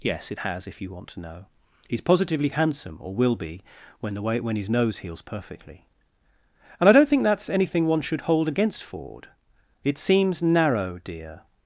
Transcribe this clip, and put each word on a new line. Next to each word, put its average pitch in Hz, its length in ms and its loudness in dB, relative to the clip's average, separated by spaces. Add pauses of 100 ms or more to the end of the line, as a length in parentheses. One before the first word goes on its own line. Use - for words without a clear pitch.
Yes, 85 300 -4
it 104 80 -8
has, 92 280 -6
if 90 140 -14
you 95 100 -8
want 92 180 -14
to - 100 -14
know. 85 260 -14 (420)
He's 113 140 -4
positively 165 480 2
handsome 147 500 -2
or 82 140 -10
will 120 220 2
be 90 260 -10 (380)
when 104 140 -6
the 101 80 -6
way 113 180 -2
when 113 160 -4
his 101 140 -4
nose 117 300 0
heals 85 220 -12
perfectly. - 640 -14 (960)
And 175 100 8
I - 20 10
don't 285 160 8
think 277 160 2
that's 208 260 0
anything 175 360 2
one 160 160 2
should 151 200 -4
hold 160 260 2
against 190 360 -2
Ford; 65 440 -14 (560)
it 139 140 -2
seems 190 440 2
narrow, 139 600 2
dear." 80 380 -10 (240)